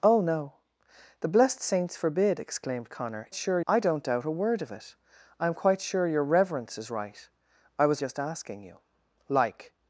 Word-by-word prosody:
"Oh, 220 Hz, +2 st, +8 dB
no! 160 Hz, -6 st, -2 dB, 0.7 s
the -, -, -2 dB
blessed 255 Hz, +8 st, +5 dB
saints 180 Hz, -3 st, 0 dB
forbid!" 185 Hz, +4 st, +1 dB
exclaimed 125 Hz, -3 st, -6 dB
Connor, 115 Hz, -3 st, -8 dB
sure. 185 Hz, -2 st, 0 dB
"I 220 Hz, -, +5 dB
don't 165 Hz, -9 st, +1 dB
doubt 120 Hz, -1 st, -1 dB
a 155 Hz, -, -1 dB
word 215 Hz, +8 st, 0 dB
of -, -, -7 dB
it; -, -, -14 dB, 0.4 s
I 170 Hz, -, 0 dB
am 170 Hz, -, 0 dB
quite 190 Hz, +2 st, +3 dB
sure 190 Hz, -2 st, 0 dB
your 150 Hz, -3 st, +1 dB
reverence 160 Hz, -6 st, +2 dB
is 110 Hz, +1 st, -10 dB
right; 105 Hz, -2 st, -8 dB, 0.5 s
I 145 Hz, -, +7 dB
was 150 Hz, -1 st, +1 dB
just 140 Hz, 0 st, -6 dB
asking 140 Hz, -9 st, -6 dB
you, 90 Hz, -2 st, -20 dB, 0.5 s
like!" -, -, 0 dB
160 Hz, 180 wpm, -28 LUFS, 130-190 Hz, 0.7 s, Oh